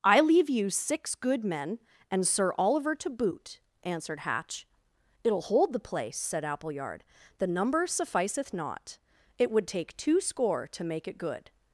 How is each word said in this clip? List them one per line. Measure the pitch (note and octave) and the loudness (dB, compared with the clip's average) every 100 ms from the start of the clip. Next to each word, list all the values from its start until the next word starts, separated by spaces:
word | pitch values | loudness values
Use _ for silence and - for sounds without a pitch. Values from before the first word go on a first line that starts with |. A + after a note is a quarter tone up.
"I | G3 G#3+ | 8 8
leave | D#4 E4 D4+ | 8 6 6
you | A#3+ G3+ | 2 2
six | - - D#4 - | 0 -2 -4 -4
good | - B3+ C4 | -4 0 0
men, | G#3+ D#3 C#3+ A3+ _ _ _ | 0 -2 -4 -8 _ _ _
and | F#3+ F#3 | 0 2
Sir | - F#3 - | 2 2 2
Oliver | F#3+ D4 D4 | 2 2 0
to | D#4 F#4 | -4 -6
boot," | A#3 G#3+ - - - _ _ | 0 -2 -2 -14 -18 _ _
answered | F3+ E3+ - D3 | -6 -6 -6 -6
Hatch. | D3+ A#2 - - - _ _ _ _ _ | -2 -4 -4 -12 -12 _ _ _ _ _
"It'll | - G3 | 0 0
hold | - A3 F#4 | 2 4 4
the | A#3 | 0
place," | - E3 A2+ - | -4 -6 -6 -8
said | - E3 | -6 -4
Appleyard; | D3+ C#3+ D#3+ C#3 C3 D#2+ _ - - _ | -4 -6 -6 -8 -8 -10 _ -20 -20 _
"the | F#3 | -2
number | F3 A3 D#4+ | 2 2 2
sufficeth | F4 - F4 F#3+ F#3+ - C4+ | 0 -2 0 0 0 -4 -6
not. | F3+ C#3+ E2 - - _ _ _ _ | -6 -6 -8 -14 -20 _ _ _ _
It | A#3+ | 2
would | A3 F3+ | 2 0
take | F#3 D#3 - | -6 -6 -6
two | - E4+ | 0 2
score | - - A#3 C#3 - | 0 -2 0 0 -4
to | - | -8
make | E3+ D#3+ F#3 | -6 -4 -6
it | - | -6
good." | E3 A#2 - _ _ | -6 -6 -12 _ _